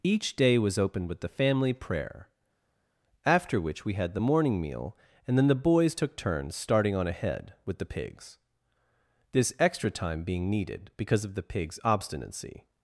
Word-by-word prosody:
Each 215 +5 +1
day 125 -3 +6
was 105 -4 +1
opened 95 -2 -1
with 85 - -8
the 85 - -5
family 135 -1 +2
prayer, 130 - -7 1.0
after 170 -5 +4
which 80 -4 -6
we 105 -2 -2
had 90 -3 -3
the 95 - -3
morning 135 - +3
meal 65 -6 -7 0.3
and 125 +1 +1
then 135 +1 +7
the 140 - +6
boys 165 +3 +4
took 155 -3 -3
turns 70 -4 -4
starting 105 -2 +2
on 90 -1 0
ahead 85 - -5
with - - -6
the - - -6
pigs, - - -10 0.9
this 120 -5 +2
extra 170 0 +3
time 80 0 -5
being 90 +1 -3
needed 105 -3 -4
because 110 -2 +1
of 100 -2 -9
the - - -5
pigs' 80 +1 -6
obstinacy. 110 -3 -3
110 Hz, 175 wpm, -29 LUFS, 90-140 Hz, 1.0 s, then